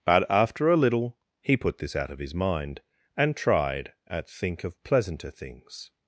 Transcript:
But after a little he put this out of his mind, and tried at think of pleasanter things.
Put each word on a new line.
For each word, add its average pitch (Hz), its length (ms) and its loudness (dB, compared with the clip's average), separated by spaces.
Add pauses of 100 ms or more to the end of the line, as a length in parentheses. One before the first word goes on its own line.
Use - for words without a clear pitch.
But 90 240 4
after 117 400 2
a 170 80 4
little 120 400 2 (240)
he 135 160 2
put - 220 -4
this 73 160 -8
out 69 160 -4
of 67 80 -12
his 71 140 -8
mind, 82 480 -2 (340)
and 147 200 0
tried 69 580 0 (140)
at 82 220 -6
think - 340 -6
of 90 200 -10
pleasanter 87 480 0
things. - 600 -16 (160)